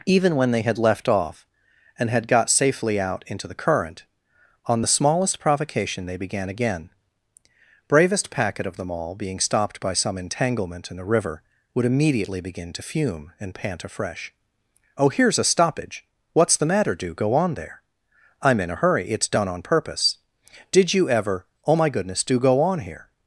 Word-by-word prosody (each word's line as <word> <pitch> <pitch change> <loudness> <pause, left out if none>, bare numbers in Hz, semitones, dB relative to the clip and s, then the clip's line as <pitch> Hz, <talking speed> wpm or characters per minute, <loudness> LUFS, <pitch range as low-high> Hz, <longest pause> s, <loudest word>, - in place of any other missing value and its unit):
Even 190 -3 +4
when 130 -2 +2
they 115 -1 +1
had 115 +1 -1
left 110 -2 +1
off, - - 0 0.5
and 120 -2 -2
had 115 -1 -1
got 115 - +4
safely 115 -7 +3
out 95 -1 -4
into - - -9
the - - -15
current, - - -1 0.6
on 115 -1 +1
the 115 - +5
smallest 170 +7 +2
provocation 140 - -1
they 90 0 -8
began 95 0 -7
again; 100 -5 -4 1.0
bravest 180 +7 +4
packet 120 -7 -2
of 95 -2 -9
them 95 -2 -8
all, 85 0 -7
being 95 -2 -9
stopped 105 -1 0
by 95 - -3
some 95 +2 0
entanglement 90 -2 -4
in 90 - -13
the 95 - -12
river, 95 -7 -2 0.3
would 125 - 0
immediately 125 -8 +1
begin 90 -2 -11
to - - -9
fume 90 - -5
and 95 -3 -11
pant - - -8
afresh, - - -9 0.7
'oh 140 0 +4
here's 250 -7 +3
a - - +1
stoppage 170 -2 +1 0.3
what's 170 +2 +6
the 150 +1 0
matter 205 +1 +2
do 85 -2 -9
go 105 +4 -1
on 160 0 +2
there - - -13 0.6
I'm - - +5
in - - -4
a - - -5
hurry - - +1
it's - - 0
done 105 -2 0
on 90 -1 -7
purpose 160 -2 +1 0.5
did 185 -1 +5
you 185 -6 +2
ever 100 -5 -1 0.2
oh 150 +1 +5
my 160 -1 +3
goodness 95 -7 -3
DO 130 -2 +1
go 130 +2 +4
on 185 +1 +1
here! - - -15
115 Hz, 185 wpm, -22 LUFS, 95-150 Hz, 1.0 s, what's